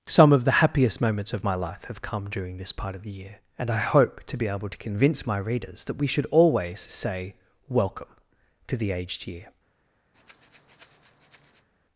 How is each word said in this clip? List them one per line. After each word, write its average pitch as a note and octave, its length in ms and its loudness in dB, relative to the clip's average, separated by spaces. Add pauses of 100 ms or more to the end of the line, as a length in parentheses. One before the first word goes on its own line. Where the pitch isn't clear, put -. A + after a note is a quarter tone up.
Some D3 260 8
of B2 120 4
the C3 160 4
happiest C3+ 420 2
moments G#2 320 -2
of G#2+ 120 -6
my G2 120 0
life F2+ 320 -6
have - 160 -10
come G2+ 260 -6
during F#2 300 -6
this F#2 140 -6
part F#2+ 220 -6
of F#2+ 80 -12
the G#2 80 -10
year, G2 300 -14 (180)
and A#2 120 -4
I A2+ 80 0
hope - 460 2
to - 120 -8
be A#2 100 -4
able G2+ 220 -4
to - 100 -10
convince A#2 480 0
my G#2 120 -2
readers G2+ 480 -6
that - 120 -8
we C#3+ 80 -2
should - 200 -2
always A#2+ 540 4
say F#2 540 -4 (360)
"welcome" A#2 440 -2 (520)
to B2+ 100 -4
the G#2+ 160 -2
aged F2+ 340 -6
year. E2+ 280 -14 (2500)